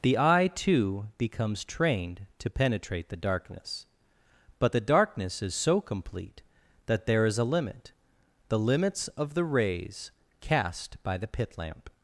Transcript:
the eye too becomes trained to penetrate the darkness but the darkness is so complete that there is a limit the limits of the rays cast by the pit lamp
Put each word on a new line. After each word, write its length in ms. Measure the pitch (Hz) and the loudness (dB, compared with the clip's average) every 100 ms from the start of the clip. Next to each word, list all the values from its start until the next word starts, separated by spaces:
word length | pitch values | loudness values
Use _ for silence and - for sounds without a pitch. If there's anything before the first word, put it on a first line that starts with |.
the 140 | 131 123 | 4 4
eye 320 | 151 175 185 | 4 4 2
too 560 | - 196 156 98 98 107 - | 0 2 4 2 -2 -8 -6
becomes 460 | 117 - 110 107 | -4 -2 -2 -2
trained 640 | - - 165 107 87 90 98 _ | -8 -2 0 0 -4 -10 -16 _
to 100 | - | -8
penetrate 600 | - 131 104 - 90 - | 0 0 0 -4 -8 -6
the 80 | 87 | -6
darkness 680 | 98 92 - 90 - - - _ _ _ _ _ - _ | -2 -2 -4 -16 -12 -12 -14 _ _ _ _ _ -20 _
but 160 | 123 | 0
the 80 | 120 | 2
darkness 640 | 110 160 208 - 92 - | 4 4 4 -2 -6 -4
is 120 | 95 | -6
so 280 | - - 190 | 0 2 2
complete 600 | - 101 - 92 92 - _ _ _ _ - | 0 -8 -6 -10 -12 -18 _ _ _ _ -2
that 200 | 110 - | 0 2
there 200 | 110 110 | 4 4
is 120 | 107 | 2
a 60 | |
limit 480 | 120 170 127 - - _ _ _ _ _ _ | 0 0 -2 -8 -20 _ _ _ _ _ _
the 120 | 110 | 0
limits 480 | 110 139 196 - - | 2 2 2 -2 -10
of 240 | - 147 | -6 -4
the 100 | 151 | -2
rays 680 | 170 135 104 87 - - - _ _ _ | 2 2 2 0 -8 -12 -16 _ _ _
cast 560 | - 151 90 - - - | 0 2 2 -6 -14 -8
by 140 | - 92 | -4 -4
the 100 | 104 | -4
pit 300 | - 113 - | -4 -4 -4
lamp 320 | 82 80 - _ | -10 -10 -18 _